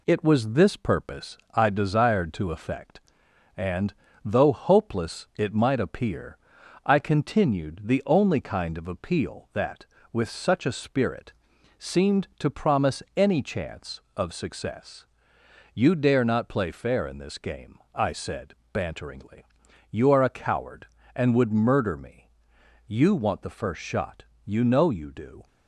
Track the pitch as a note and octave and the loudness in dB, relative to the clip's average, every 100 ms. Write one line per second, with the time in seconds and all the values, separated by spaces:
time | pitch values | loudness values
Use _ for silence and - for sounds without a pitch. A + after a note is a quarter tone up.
0 | - E3+ D#3 D3 A2 A#2+ G3+ - - F2 | 2 2 4 2 2 4 4 2 -2 -2
1 | - C#2+ - - _ - A2+ G2+ G2+ G#2+ | -2 -14 -14 -20 _ 2 2 2 0 2
2 | A#2+ G#2 E2+ - F#2+ D#2 - E2+ - - | 2 2 -2 -6 -6 -6 -8 -10 -12 -20
3 | _ _ _ _ _ - F#2+ F2+ G2+ _ | _ _ _ _ _ -6 -4 -2 -4 _
4 | _ _ G#2+ A#2 D3 - - G3 - F#2+ | _ _ 0 4 4 2 4 2 4 -6
5 | E2 - - - G#2 G#2+ A#2+ C3+ F#2 - | -6 -10 -16 -6 -2 0 0 0 -4 -4
6 | A#2+ C#2+ B1 - _ _ - - - C#3+ | -6 -6 -12 -20 _ _ -20 -10 2 2
7 | - D3+ - A3 F3+ F#2+ D#2 F2+ G#2 C3 | 4 0 2 2 2 0 -4 -12 -2 -2
8 | - E3+ G#3 C#3 - F#2+ E2+ E2 E2 F2 | 2 4 4 0 -2 -4 -4 -6 -8 -10
9 | - E3+ F2+ - _ G#2 F2 - - _ | -2 -2 -2 -8 _ -6 -6 -8 -20 _
10 | _ A2 A2+ - - F3+ C#3+ - - C#3 | _ -4 -4 -4 -2 0 -2 -6 -6 -2
11 | G#2 B1+ - _ _ _ _ _ - E3+ | -2 -4 -18 _ _ _ _ _ -2 2
12 | G3 G3 - _ D3 - D#3+ C#3 C#3 - | 2 2 -2 _ -4 -2 0 4 2 0
13 | - - G3+ E3+ - - C#2 A1 - - | -6 0 2 2 -2 -8 -8 -12 -16 -18
14 | _ - F2+ - F#2 - D#2 C#2 - - | _ -6 -6 -6 -10 -8 -10 -10 -18 -20
15 | _ _ _ _ _ - _ - C3+ F3+ | _ _ _ _ _ -20 _ 2 2 4
16 | C#3 C#3 A#2 A#2 G#2+ A2 F2 - A#2 B2 | 4 4 2 0 -2 -4 -4 -4 -4 -2
17 | C#2+ C#2 C#2 - F#2+ C#2+ B1 G#1 _ - | -4 -8 -14 -10 -10 -10 -14 -20 _ -4
18 | G#2+ - - D#2 - - _ G#2 E2+ E2 | -4 -4 -8 -10 -12 -20 _ -6 -6 -8
19 | D2+ C2 - - _ _ _ _ _ G#2 | -12 -16 -20 -20 _ _ _ _ _ 2
20 | C3 C3+ B2+ - - D#2+ B1+ - - _ | 4 4 2 -2 -4 -4 -6 -18 -20 _
21 | _ - B2 A#2+ A#2 G#2+ A2+ C#3 A2 D2+ | _ -2 2 4 4 2 4 2 0 -6
22 | C2 - _ _ _ _ _ _ - G#2+ | -12 -20 _ _ _ _ _ _ -8 2
23 | E3+ F#3+ G#2 F2+ F2+ - G2+ D#2+ - G#2+ | 2 4 0 -2 -8 -6 -6 -6 -6 -4
24 | D2 - - _ - G#2+ A#2+ B2+ E3+ F#2 | -4 -12 -20 _ -4 0 4 4 2 0
25 | D2 C2 C2+ - - _ | -8 -14 -16 -18 -20 _